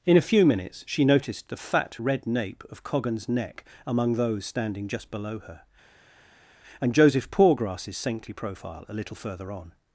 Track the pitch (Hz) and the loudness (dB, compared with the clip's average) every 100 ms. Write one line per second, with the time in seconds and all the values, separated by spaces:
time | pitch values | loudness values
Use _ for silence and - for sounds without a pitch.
0 | - 175 - 220 170 104 92 - - - | 8 6 6 6 6 4 -4 -14 -8 2
1 | 139 139 - - - 127 - 170 - - | 4 4 2 -12 -10 -12 -2 -2 -2 -6
2 | 123 135 - 120 98 - - - - 143 | -4 -2 -2 -2 -4 -10 -18 -16 -4 -2
3 | 120 113 107 123 101 - _ - - 120 | -2 -4 -2 -4 -4 -12 _ -16 -4 0
4 | 120 117 117 107 - 127 110 101 101 113 | 0 0 0 -2 -6 -6 -4 -6 -8 -8
5 | - 107 104 110 - 82 _ _ _ _ | -8 -10 -8 -10 -12 -18 _ _ _ _
6 | _ _ _ _ _ _ - - 127 127 | _ _ _ _ _ _ -20 -4 0 6
7 | 151 131 - - 190 143 104 90 - 92 | 6 6 -2 4 6 6 -2 -6 -10 -8
8 | 131 113 - 101 107 92 95 82 85 104 | -6 -6 -10 -10 -10 -10 -12 -14 -10 -10
9 | 104 101 110 90 95 101 82 _ _ | -10 -10 -10 -10 -10 -12 -14 _ _